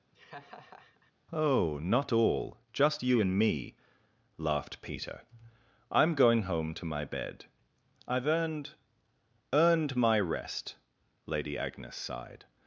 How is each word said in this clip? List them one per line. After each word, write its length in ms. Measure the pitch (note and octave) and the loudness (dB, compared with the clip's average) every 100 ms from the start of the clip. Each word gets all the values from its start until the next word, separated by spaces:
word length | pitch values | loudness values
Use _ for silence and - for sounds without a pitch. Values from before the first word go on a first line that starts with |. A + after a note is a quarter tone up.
| _ _ - C#3+ - - - - - _ _ _ _ | _ _ -20 -20 -18 -20 -20 -20 -20 _ _ _ _
"Oh 460 | D#3+ D#3 B2+ E2+ D2 | 0 2 4 2 0
not 340 | E2+ A#2+ C#3 | 2 0 4
all; 460 | A#2 G#2+ C#2 A1 - _ | 4 4 2 -2 -10 _
just 300 | - D3 - | 0 0 2
you 180 | B2+ B2 | 2 4
and 160 | F#2+ F#2+ | 4 4
me!" 380 | A2 D2+ A#1 _ _ _ _ _ _ - | 2 0 -6 _ _ _ _ _ _ -6
laughed 460 | D#2 D2 - - | -2 0 -4 -14
Peter. 400 | - C2+ - G1+ - - - _ _ _ _ | -10 -8 -8 -12 -16 -20 -20 _ _ _ _
"I'm 240 | B2 D#3+ C#3 | 2 2 4
going 280 | A#2+ A#2 | 4 4
home 300 | F#2+ E2+ D#2+ | 0 -2 -2
to 120 | E2 E2 | -4 -6
my 200 | D2+ | -4
bed. 400 | D2 C#2 G#1 G1+ - _ _ _ _ _ - | -4 -6 -8 -10 -20 _ _ _ _ _ -6
I've 200 | B2+ C3 | -2 0
earned 440 | E3 E3 D#3 C#3 - _ _ _ _ _ _ _ | 0 -2 -4 -10 -18 _ _ _ _ _ _ _
earned 420 | C#3+ E3+ E3+ D3+ | 2 4 2 0
my 240 | B2 A#2 A2 | 2 4 4
rest," 580 | F2+ C#2+ - - - - _ _ _ _ - | 2 -2 -4 -10 -12 -18 _ _ _ _ -4
Lady 320 | D#2 C#2+ C2 | -4 -2 -4
Agnes 380 | C2+ - A#1+ - | -6 -6 -14 -12
sighed. 500 | - B1 A1 - - _ | -8 -10 -10 -18 -20 _